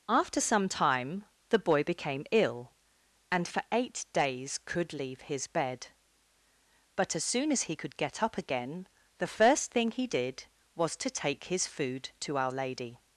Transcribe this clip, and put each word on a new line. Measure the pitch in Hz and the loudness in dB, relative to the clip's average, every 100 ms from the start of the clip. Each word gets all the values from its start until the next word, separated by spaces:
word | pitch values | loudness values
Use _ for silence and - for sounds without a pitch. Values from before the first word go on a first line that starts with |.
| - | 4
After | 247 359 294 | 4 4 0
some | - 214 190 | 2 2 2
time | - 160 127 127 190 - _ _ | 2 2 2 0 -8 -10 _ _
the | 220 | 2
boy | 170 147 | 4 4
became | 147 175 156 135 - | 4 -2 -4 -6 2
ill, | 220 147 120 123 _ _ _ _ _ _ | 2 2 0 -12 _ _ _ _ _ _
and | 180 175 | -2 0
for | - - | -4 0
eight | 226 254 - - | -2 0 -8 -4
days | 175 139 127 135 - | 0 0 -2 -6 -8
could | - 175 165 | -4 -4 -4
leave | 151 135 131 | -4 -8 -8
his | - 139 - | -8 -6 -4
bed; | 170 131 127 - _ _ _ _ _ _ _ _ _ _ | -2 -2 -6 -14 _ _ _ _ _ _ _ _ _ _
but | - 185 | -2 0
as | 165 | 0
soon | - 240 311 | 0 0 2
as | 262 | 0
he | - | 0
could | 156 147 - | -6 -8 -4
get | 151 - | -4 0
up | 226 - | -2 -2
again, | - 131 123 175 185 _ _ _ | -4 -4 -4 -10 -12 _ _ _
the | 180 | -6
first | - 226 294 - | 6 6 6 2
thing | 240 226 | 0 0
he | 226 254 | -2 -2
did | 135 123 135 - _ _ - | 0 -2 -6 -18 _ _ -2
was | 160 - | -2 0
to | 175 | -6
take | - 147 139 - | -2 -2 -4 -4
his | 180 - | -4 -4
food | - 131 131 - _ | -2 -4 -4 -10 _
to | - 143 | -4 -2
Our | 131 | 0
Lady. | 131 131 127 123 120 _ | -2 -6 -6 -10 -12 _